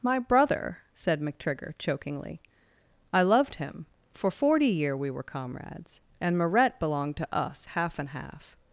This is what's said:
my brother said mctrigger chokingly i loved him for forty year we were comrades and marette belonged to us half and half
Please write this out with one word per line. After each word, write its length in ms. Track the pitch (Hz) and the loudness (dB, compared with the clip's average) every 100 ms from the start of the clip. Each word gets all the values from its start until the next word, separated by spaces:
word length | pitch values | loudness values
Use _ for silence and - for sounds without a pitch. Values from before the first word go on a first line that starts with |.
my 160 | 247 254 | 0 0
brother 600 | 247 247 285 - - - _ | 4 6 6 2 -4 -10 _
said 280 | - - 151 | -4 -2 0
mctrigger 560 | 151 - 165 135 - - | -2 -4 -4 -4 -8 -6
chokingly 640 | - 139 - 143 - 165 _ _ _ _ _ _ _ | -4 -4 -6 -8 -10 -14 _ _ _ _ _ _ _
i 80 | 185 | 2
loved 340 | 185 233 277 | 6 6 4
him 300 | - 139 - 156 _ _ | -4 -8 -10 -16 _ _
for 180 | - 190 | -4 -4
forty 380 | - 285 311 277 | 2 2 4 2
year 300 | 170 143 135 | 2 0 -2
we 140 | 139 | -4
were 120 | 131 | -6
comrades 800 | - 139 127 - - - - - _ _ | -8 -8 -8 -10 -12 -14 -16 -20 _ _
and 160 | 175 175 | 0 2
marette 420 | 170 208 262 - | 4 4 2 2
belonged 380 | 160 143 147 147 | -2 0 -2 -6
to 180 | 160 | -4
us 320 | - 143 139 - | -2 -4 -8 -8
half 320 | - 170 - | -4 -4 -6
and 100 | 156 | -10
half 460 | 143 139 151 - _ _ | -10 -12 -16 -20 _ _